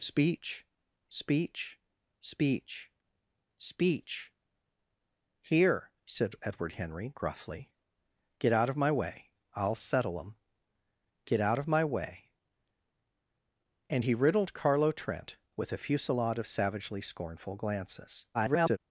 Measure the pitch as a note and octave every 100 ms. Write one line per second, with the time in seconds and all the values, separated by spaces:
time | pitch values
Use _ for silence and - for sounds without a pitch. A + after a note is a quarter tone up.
0 | - - D3+ E3 - - _ _ _ _
1 | _ - - D3 E3+ - - - _ _
2 | _ _ - - D3 B2+ - - - _
3 | _ _ _ _ _ _ - - F3+ D#3
4 | - - - _ _ _ _ _ _ _
5 | _ _ _ _ - D#3+ F#3 G#2 - _
6 | - - G2+ - A2 - E2+ - E2+ D#2+
7 | A#2 - D#2 - - F2+ C3+ _ _ _
8 | _ _ _ _ A#2+ A2+ A#2+ C#3 C#3+ C#3+
9 | F2 - - _ _ - G2+ A2 - C3+
10 | A2+ F2 F2+ - _ _ _ _ _ _
11 | _ _ - A2+ G#2 A#2+ D3 D#3 D#3 A2+
12 | - F#2 _ _ _ _ _ _ _ _
13 | _ _ _ _ _ _ _ _ _ C3
14 | A#2 A#2 C#3 G#3 F#3+ - D3 C#3+ D3+ D3+
15 | - E2 - - _ - G2 - - C#3+
16 | - B2 A#2 A#2 A2 - G2 G2+ - G2+
17 | - - E2 E2 - G2+ G#2 G#2 F2+ -
18 | - - - A#2+ A2 D#3 E3 G#2 _